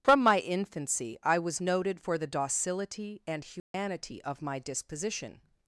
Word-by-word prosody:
From 275 -1 +10
my 215 -4 +9
infancy 165 - -2
I 165 - +5
was 170 -1 -1
noted 185 0 +1
for 170 0 0
the 160 - -3
docility 185 +9 -1
and 155 -2 -4
humanity 180 +4 -7
of 140 0 -6
my 140 -3 -4
disposition. 155 +10 -5
175 Hz, 150 wpm, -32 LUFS, 145-195 Hz, -, From